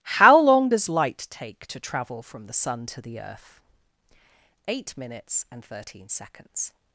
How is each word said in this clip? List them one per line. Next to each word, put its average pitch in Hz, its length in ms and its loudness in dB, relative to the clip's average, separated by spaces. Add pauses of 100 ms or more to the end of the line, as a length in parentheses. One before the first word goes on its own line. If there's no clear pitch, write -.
How 247 360 8
long 269 300 6
does 226 220 0
light 160 400 -2
take - 380 -16
to - 140 -14
travel 123 420 -8
from 110 240 -18
the 113 60 -14
sun 120 340 -6
to - 140 -14
the 113 200 -12
earth? - 400 -18 (1040)
Eight 240 300 -8
minutes 120 540 -8
and 120 140 -16
thirteen 101 460 -16
seconds. - 680 -12 (200)